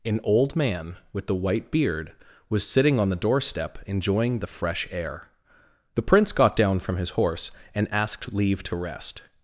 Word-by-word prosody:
An 110 Hz, -1 st, -1 dB
old 125 Hz, +7 st, +3 dB
man 90 Hz, -, -2 dB, 0.2 s
with 100 Hz, -1 st, -6 dB
the 100 Hz, -, 0 dB
white 95 Hz, +4 st, -2 dB
beard 85 Hz, -, -1 dB, 0.4 s
was 105 Hz, -1 st, +2 dB
sitting 135 Hz, -1 st, +5 dB
on 100 Hz, -2 st, +2 dB
the 95 Hz, -, 0 dB
doorstep 130 Hz, +9 st, -1 dB
enjoying 100 Hz, +5 st, 0 dB
the -, -, -6 dB
fresh -, -, -3 dB
air. -, -, -7 dB, 0.7 s
The -, -, +1 dB
Prince 205 Hz, +1 st, +5 dB
got -, -, +5 dB
down 95 Hz, -4 st, +3 dB
from 90 Hz, +1 st, -4 dB
his 90 Hz, -1 st, -3 dB
horse -, -, +1 dB, 0.2 s
and 105 Hz, 0 st, 0 dB
asked 105 Hz, 0 st, -1 dB
leave 100 Hz, -2 st, 0 dB
to 95 Hz, -, -4 dB
rest. 85 Hz, 0 st, -6 dB
105 Hz, 180 wpm, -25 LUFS, 95-120 Hz, 0.7 s, sitting